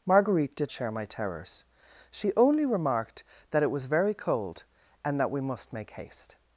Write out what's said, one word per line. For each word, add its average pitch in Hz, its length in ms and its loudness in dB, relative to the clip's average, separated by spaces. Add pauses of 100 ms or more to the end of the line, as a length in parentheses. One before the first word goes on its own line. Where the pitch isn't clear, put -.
Marguerite 190 500 4
did - 160 -2
share 117 200 -4
my 107 140 -4
terrors. 90 600 -6 (460)
She - 240 -2
only 294 300 4
remarked 156 580 -2 (280)
that 151 120 4
it 131 80 2
was 131 160 -4
very 180 280 2
cold 107 500 -4 (380)
and 143 160 -2
that 123 120 2
we 139 100 -2
must 131 320 -6
make 107 180 -10
haste. - 460 -12 (200)